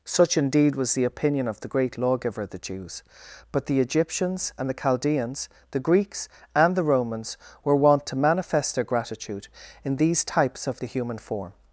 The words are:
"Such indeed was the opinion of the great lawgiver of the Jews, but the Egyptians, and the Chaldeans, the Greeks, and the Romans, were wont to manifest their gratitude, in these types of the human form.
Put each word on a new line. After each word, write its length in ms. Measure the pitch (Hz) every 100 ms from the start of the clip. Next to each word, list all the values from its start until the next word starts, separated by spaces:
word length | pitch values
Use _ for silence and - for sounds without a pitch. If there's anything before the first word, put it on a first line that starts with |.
"Such 300 | - - 170
indeed 400 | 165 139 147 147
was 200 | 135 127
the 80 | -
opinion 440 | 123 - 151 143 120
of 120 | 104
the 80 | 113
great 300 | 135 131 -
lawgiver 440 | 123 127 120 107
of 80 | 101
the 80 | 90
Jews, 460 | - 95 92 - _ - - - -
but 160 | 143 -
the 120 | 135
Egyptians, 720 | 127 156 165 - 180 185 - -
and 100 | 131
the 120 | 131
Chaldeans, 680 | 139 127 143 151 117 135 - _ _
the 80 | 139
Greeks, 480 | 135 180 202 - - - -
and 200 | 151 170
the 80 | 185
Romans, 540 | 156 131 117 113 113 - - -
were 120 | 147
wont 320 | 143 147 143 -
to 80 |
manifest 600 | 135 147 175 175 151 -
their 80 | -
gratitude, 640 | 117 120 117 110 - 101 - - - -
in 140 | 139 135
these 280 | 160 170
types 400 | - - 135 -
of 160 | - -
the 80 | 123
human 320 | 131 120 113
form. 340 | - 107 90 - _